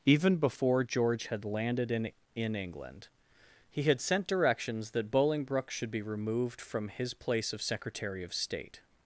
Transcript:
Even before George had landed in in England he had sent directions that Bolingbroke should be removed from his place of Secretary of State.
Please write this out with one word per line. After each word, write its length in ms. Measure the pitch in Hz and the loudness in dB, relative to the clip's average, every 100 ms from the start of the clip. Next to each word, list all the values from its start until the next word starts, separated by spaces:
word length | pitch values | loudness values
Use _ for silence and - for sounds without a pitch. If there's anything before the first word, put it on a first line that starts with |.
Even 320 | - 147 185 180 | 6 6 6 4
before 460 | 143 - 131 127 | 2 2 2 2
George 440 | 123 127 117 117 - | 2 2 2 2 -4
had 180 | 107 | -6
landed 460 | 107 107 117 123 120 | -2 -2 0 0 0
in 200 | 117 110 _ _ | -2 -2 _ _
in 200 | 117 113 | -4 -2
England 520 | 107 92 76 65 67 - _ _ _ - - _ | -2 -6 -8 -12 -14 -20 _ _ _ -20 -20 _
he 100 | - | 0
had 180 | 147 131 | 2 2
sent 260 | - 185 196 | 2 0 2
directions 640 | 190 147 117 - 110 107 | 4 4 2 -2 -4 -2
that 200 | 120 107 | -2 2
Bolingbroke 600 | 135 147 151 139 135 - | 4 4 2 0 -2 -2
should 200 | - 120 | -6 -4
be 100 | 110 | -4
removed 580 | 107 107 107 113 123 - | -4 -4 -2 0 -2 -4
from 300 | - 113 104 | -6 -4 -4
his 240 | - 123 | -4 -6
place 400 | - - 117 - | -4 -2 -2 -2
of 80 | 107 | -6
Secretary 600 | - 110 110 - 104 95 | -4 -4 -6 -6 -6 -6
of 120 | 90 | -6
State. 480 | - - 82 - - _ _ | -6 -4 -6 -8 -18 _ _